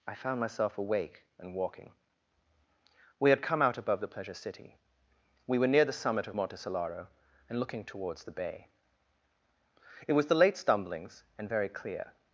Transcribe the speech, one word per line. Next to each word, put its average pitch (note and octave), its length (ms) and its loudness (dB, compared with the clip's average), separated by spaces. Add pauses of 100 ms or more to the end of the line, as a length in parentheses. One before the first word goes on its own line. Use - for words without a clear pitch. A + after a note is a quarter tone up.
"I G#2+ 80 -8
found C3 240 -4
myself A2 380 -2
awake G2+ 480 -2 (140)
and F#2 140 -12
walking. F#2 380 -4 (1300)
We C#3 120 8
had C3+ 120 4
come D#3 180 0
out B2+ 160 4
above G#2 240 0
the G2+ 60 -4
Pleasure F#2+ 260 -10
City, - 440 -12 (680)
we B2+ 140 2
were B2+ 80 6
near C#3+ 180 8
the C3+ 80 -2
summit A2 340 -2
of G2+ 100 -6
Monte F#2+ 220 -4
Solaro F2 500 -6 (420)
and A#2+ 120 -4
looking A#2+ 240 -6
towards F#2 400 -8
the E2 80 -14
bay. E2+ 340 -8 (1400)
It D#3 40 2
was D3 140 4
the D#3+ 80 4
late F#3+ 220 6
stumblings F#2+ 680 -2 (160)
and G#2 100 -8
very G#2 220 -2
clear. - 460 -10 (180)